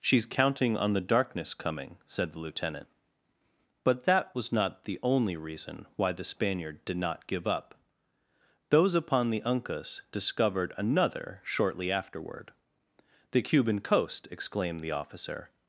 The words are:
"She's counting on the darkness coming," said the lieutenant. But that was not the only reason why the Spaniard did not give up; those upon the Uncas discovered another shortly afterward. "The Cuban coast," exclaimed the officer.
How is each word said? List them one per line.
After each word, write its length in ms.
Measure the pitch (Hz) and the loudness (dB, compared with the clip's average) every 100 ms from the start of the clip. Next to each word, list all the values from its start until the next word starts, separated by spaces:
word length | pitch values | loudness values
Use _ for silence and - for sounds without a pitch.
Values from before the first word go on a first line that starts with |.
"She's 240 | - 127 | 4 2
counting 500 | 113 - 135 135 123 | 2 2 2 2 0
on 180 | 110 104 | 2 2
the 60 | 98 | 0
darkness 540 | 92 117 131 85 78 | 2 2 2 -4 -6
coming," 460 | - 85 76 69 85 - | -4 -4 -4 -10 -16 -8
said 260 | - 87 | -4 -4
the 60 | 80 | -4
lieutenant. 480 | 80 - 82 73 - _ _ _ _ _ _ _ _ _ | -8 -6 -6 -6 -14 _ _ _ _ _ _ _ _ _
But 200 | - 123 | 2 2
that 300 | 180 185 - | 4 2 2
was 180 | 127 110 | -6 0
not 320 | 113 95 - | 0 0 -4
the 160 | - 95 | -8 -4
only 340 | 123 135 107 82 | 2 2 2 -2
reason 480 | 78 78 - 78 - | -6 -10 -10 -12 -12
why 160 | - 95 | -2 0
the 120 | 87 | 0
Spaniard 600 | 90 - 101 92 78 78 | -6 -2 -2 -2 -6 -8
did 120 | - 90 | -4 -2
not 300 | 87 80 - | -2 -4 -4
give 180 | 92 | -4
up; 300 | 101 85 - - _ _ _ _ _ _ _ _ _ | -2 -2 -4 -20 _ _ _ _ _ _ _ _ _
those 260 | 151 185 | 4 6
upon 340 | 170 160 131 120 | 2 2 2 2
the 140 | 110 | 0
Uncas 580 | 123 127 - 78 - - _ | 0 -2 -2 -6 -6 -10 _
discovered 640 | 104 - - 110 95 90 | -2 -2 2 2 2 -2
another 680 | - 104 160 147 - - 101 | -2 0 2 0 -2 -10 -12
shortly 480 | - - 101 - 90 | -6 0 0 0 -2
afterward. 600 | 95 - 82 78 - - _ _ _ _ _ _ _ _ | -2 -4 -10 -10 -12 -16 _ _ _ _ _ _ _ _
"The 120 | 131 | 0
Cuban 420 | 117 151 113 104 | 4 4 4 0
coast," 460 | - 196 87 - - | 2 2 2 -6 -12
exclaimed 480 | 90 - 104 90 82 | -6 -4 -2 -2 -2
the 120 | 80 | -4
officer. 580 | 73 73 87 - 73 - _ | -4 -4 -8 -8 -8 -10 _